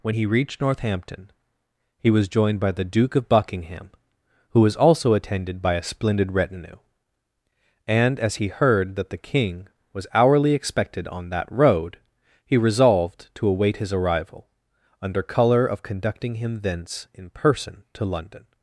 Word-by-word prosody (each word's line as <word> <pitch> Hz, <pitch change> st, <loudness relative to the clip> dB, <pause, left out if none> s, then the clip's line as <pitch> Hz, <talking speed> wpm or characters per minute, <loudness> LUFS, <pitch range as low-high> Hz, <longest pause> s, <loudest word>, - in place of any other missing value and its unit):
When 110 Hz, -1 st, -3 dB
he 110 Hz, -1 st, -1 dB
reached 125 Hz, +8 st, -1 dB
Northampton, 105 Hz, -8 st, -4 dB, 0.7 s
he 115 Hz, -, +3 dB
was 105 Hz, -3 st, +3 dB
joined 105 Hz, -2 st, +1 dB
by 100 Hz, -, +1 dB
the 95 Hz, 0 st, -4 dB
duke 115 Hz, +9 st, 0 dB
of 120 Hz, -5 st, 0 dB
Buckingham, 95 Hz, -4 st, 0 dB, 0.6 s
who 115 Hz, -, +5 dB
was 105 Hz, -1 st, +4 dB
also 155 Hz, -5 st, +5 dB
attended 95 Hz, -3 st, -3 dB
by 90 Hz, -2 st, 0 dB
a 85 Hz, -, -3 dB
splendid 100 Hz, 0 st, -2 dB
retinue; 95 Hz, -3 st, -4 dB, 1.1 s
and 120 Hz, +4 st, +2 dB
as 110 Hz, -3 st, -1 dB
he 105 Hz, -, -3 dB
heard 95 Hz, -3 st, +1 dB
that 95 Hz, -1 st, -6 dB
the -, -, -8 dB
king 100 Hz, -9 st, -3 dB, 0.3 s
was 95 Hz, -2 st, -10 dB
hourly 145 Hz, +5 st, +6 dB
expected 145 Hz, -, -3 dB
on 90 Hz, 0 st, -11 dB
that 85 Hz, -2 st, -5 dB
road, 110 Hz, -, +3 dB, 0.5 s
he 130 Hz, -, +2 dB
resolved 115 Hz, -6 st, +3 dB
to 105 Hz, -, -1 dB
await 100 Hz, +2 st, +1 dB
his 100 Hz, -3 st, -6 dB
arrival, 90 Hz, -4 st, -3 dB, 0.6 s
under 95 Hz, 0 st, -3 dB
color 120 Hz, +4 st, +3 dB
of -, -, -6 dB
conducting 110 Hz, +3 st, -6 dB
him 115 Hz, -1 st, -6 dB
thence 85 Hz, -4 st, -7 dB
in 90 Hz, -2 st, -19 dB
person 115 Hz, -9 st, -1 dB
to 110 Hz, -, -5 dB
London. 85 Hz, -4 st, -8 dB
105 Hz, 160 wpm, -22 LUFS, 95-115 Hz, 1.1 s, hourly